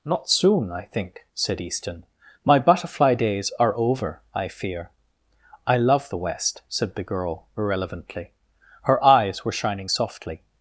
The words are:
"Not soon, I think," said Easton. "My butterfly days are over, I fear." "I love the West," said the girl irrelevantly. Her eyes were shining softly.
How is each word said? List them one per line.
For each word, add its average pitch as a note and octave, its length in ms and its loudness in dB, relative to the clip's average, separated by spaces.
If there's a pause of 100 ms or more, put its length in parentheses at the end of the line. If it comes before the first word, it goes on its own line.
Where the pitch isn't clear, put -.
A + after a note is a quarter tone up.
"Not D3 260 -4
soon, F3 420 4
I F2+ 140 -8
think," - 400 -8 (100)
said F2+ 260 -4
Easton. F2 440 -8 (380)
"My C#3+ 140 4
butterfly C#3 580 2
days G#2 440 -2
are A#2 180 2
over, A#2 440 -2 (120)
I G2 140 -4
fear." F2 420 -8 (800)
"I B2+ 100 4
love B2+ 320 2
the - 80 -6
West," - 500 -4
said - 280 -4
the G2+ 80 -6
girl F2+ 520 -4
irrelevantly. F#2+ 760 -4 (520)
Her C3 200 2
eyes A#2 400 6
were A2 80 -2
shining G2 380 -4
softly. - 560 -4 (180)